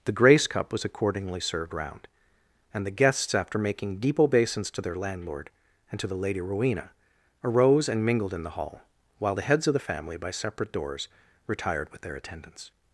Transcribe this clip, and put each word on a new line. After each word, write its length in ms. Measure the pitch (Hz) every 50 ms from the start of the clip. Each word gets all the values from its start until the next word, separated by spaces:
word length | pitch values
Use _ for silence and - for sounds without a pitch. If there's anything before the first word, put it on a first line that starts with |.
| _
The 60 | -
grace 360 | 107 101 117 131 147 156 -
cup 240 | - - - - -
was 120 | - 107 -
accordingly 560 | 101 - - 110 104 95 98 98 92 90 90
served 360 | - - - 82 82 85 87
round, 320 | 80 76 73 - - - - _ _ _ _ _ _ _ _ _ _ _ _ -
and 140 | 107 98
the 100 | 98 98
guests, 380 | 101 135 135 131 - - - -
after 240 | 104 92 - - 107
making 400 | 107 104 101 - - 101 95 98
deep 200 | 113 139 147 -
obeisance 520 | 156 139 131 120 117 - - 110 98 -
to 100 | - -
their 140 | 90 90 87
landlord 560 | 90 98 98 95 90 87 85 76 71 - - _ _ _ _ _ _ _ _
and 80 | - 104
to 80 | -
the 100 | 98 95
Lady 240 | 92 98 98 98 95
Rowena, 500 | 87 92 98 98 123 135 110 82 - - _ _ _ _ _ _ _ _ _ _ -
arose 440 | 127 113 123 127 135 139 151 147
and 180 | 135 117 110 110
mingled 280 | 117 120 117 104 95 92
in 100 | 85 82
the 140 | 82 80
hall, 240 | 82 78 73 - - _ _ _ _ _ _ _ _
while 160 | 104 101 98
the 140 | 98 - 135
heads 200 | 143 156 - 156
of 60 | 139
the 60 | 135
family, 360 | - - 87 73 80 82 82
by 140 | 82 87 92
separate 420 | 92 - - 107 - - - -
doors, 380 | - 95 73 71 69 71 - - _ _ _ _ _ _ _
retired 460 | - 107 - - 95 85 73 73 -
with 80 | - -
their 160 | - 92 71
attendants. 560 | 69 - - - 80 - 82 _ - - - _ _ _ _